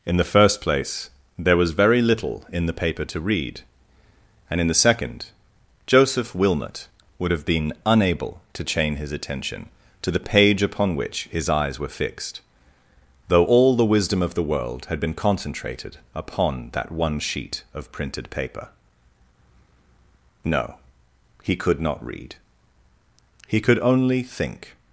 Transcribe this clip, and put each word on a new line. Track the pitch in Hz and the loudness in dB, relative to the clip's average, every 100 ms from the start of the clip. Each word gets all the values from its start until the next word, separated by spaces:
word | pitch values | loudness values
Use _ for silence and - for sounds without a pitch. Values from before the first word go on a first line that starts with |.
In | - 87 | 0 0
the | |
first | 85 104 104 - | 4 6 6 4
place, | 82 69 65 - - _ _ - | -2 -2 -2 -10 -14 _ _ -2
there | 87 87 | 2 4
was | 87 | 4
very | 80 104 120 | 2 4 4
little | 117 113 69 55 - | 2 0 -2 -8 -6
in | 87 | -2
the | 85 | -2
paper | - 87 80 | -2 -4 -2
to | 76 - | -6 -6
read: | 87 101 65 - - _ _ _ _ _ _ _ _ | -2 -2 -4 -12 -20 _ _ _ _ _ _ _ _
and | 85 | -2
in | 82 | 0
the | |
second, | 82 147 143 62 58 - _ _ _ _ _ | 2 2 2 -4 -10 -18 _ _ _ _ _
Joseph | - 131 135 - 113 | 2 4 4 0 -4
Wilmot | 90 98 78 - - - _ _ _ | 0 2 2 -4 -12 -18 _ _ _
would | 87 | 0
have | 85 | 0
been | 76 82 76 - | 0 0 0 -2
unable | - 110 95 82 - - _ | 2 4 4 0 -6 -10 _
to | - | -10
chain | 80 - 76 | -4 -2 -2
his | 73 73 | -2 -6
attention | 71 - 69 - 50 50 _ _ _ | -8 -8 -8 -8 -12 -16 _ _ _
to | - | -2
the | 82 - | -2 4
page | 104 104 98 | 6 6 4
upon | 101 - 101 | -2 0 -2
which | 73 - - - | -2 -6 -8 -8
his | 85 78 | -6 -2
eyes | 76 71 64 | 0 -2 -6
were | 69 | -10
fixed, | - 76 - - - _ _ _ _ _ _ _ _ - | -6 -6 -6 -14 -14 _ _ _ _ _ _ _ _ 2
though | 87 | 4
all | 87 120 131 | 6 6 6
the | 120 | 4
wisdom | 113 107 90 95 | 4 2 2 0
of | 87 | 0
the | 87 | -2
world | 76 73 60 64 | -2 -2 -4 -8
had | - 80 | -8 -4
been | 80 | -4
concentrated | 80 104 95 - - 60 62 - - _ | -2 0 0 -4 -8 -8 -10 -14 -16 _
upon | - - - 85 65 60 | -12 -8 -2 -2 -2 -6
that | 65 - | -8 -6
one | 82 80 76 | -4 -2 -2
sheet | - - 53 - _ | -4 -8 -8 -14 _
of | 71 71 | -14 -12
printed | - 69 - 64 | -8 -8 -8 -8
paper. | - 67 - - _ _ _ _ _ _ _ _ _ _ _ _ _ _ _ _ _ | -6 -6 -10 -16 _ _ _ _ _ _ _ _ _ _ _ _ _ _ _ _ _
No; | 85 76 57 - _ _ _ _ _ _ | -2 -2 -2 -12 _ _ _ _ _ _
he | - 90 | -4 -2
could | 92 76 | 0 0
not | 78 57 | -2 -4
read. | 58 50 - - _ _ _ _ _ _ _ _ _ _ - | -10 -12 -14 -18 _ _ _ _ _ _ _ _ _ _ -2
He | 110 | 0
could | - 120 | 4 4
only | 123 127 127 127 | 4 4 2 0
think. | 123 - - - - - _ | -4 -6 -6 -6 -18 -20 _